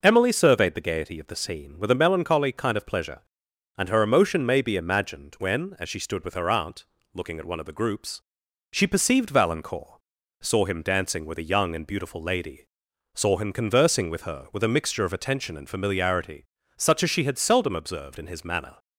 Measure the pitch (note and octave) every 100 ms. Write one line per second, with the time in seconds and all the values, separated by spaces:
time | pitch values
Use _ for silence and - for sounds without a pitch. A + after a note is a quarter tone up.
0 | F#3+ A#3 A#3+ - D#3+ A#2 F#2 E2 E2+ D#2+
1 | D#2 D#2 - - - D#2+ C#2+ D#2 G#2 B2+
2 | E3 F#3+ E3 D#3 C#3 - C3 G#2 - F#2+
3 | D#2 C2+ _ _ _ _ _ - F#2 A2
4 | G#2+ C#3 G3+ F3+ B2 C3+ A#2+ F#2+ E2+ G2
5 | G2+ C#2+ C#2+ - F#2+ A#2+ F#3 F#3 F2 G2
6 | - F#2+ E2+ F2+ F2 A2 E2 - _ _
7 | _ - F2 D#2+ D#2+ E2+ D#2+ D2+ A2+ G#2
8 | - - _ _ _ _ _ - G3 G3
9 | - C4 A3+ C3+ F2 D#2+ - E2+ - -
10 | _ _ _ _ - A2 F#2+ E2 D#2+ F#2+
11 | F#2+ F2+ D#2 E2 D#2+ G2 F#2 D#2+ D#2 G2+
12 | - F2 E2 F#2 D#2+ C2+ _ _ _ _
13 | _ - G#2 F#2 G#2 F#2+ A2 A#2+ E3 -
14 | F2 E2 - C#2+ C2+ G2+ A2 C#3+ - -
15 | F#2 - - C3+ - D#2 C2+ F#2+ G2+ F#2+
16 | F2+ F2+ E2+ D2 _ _ _ _ - D#3
17 | E3+ - C#3 C3 - B3 D#3 F2 - E2+
18 | C#2+ D#2 D#2+ F2 E2+ E2+ - - _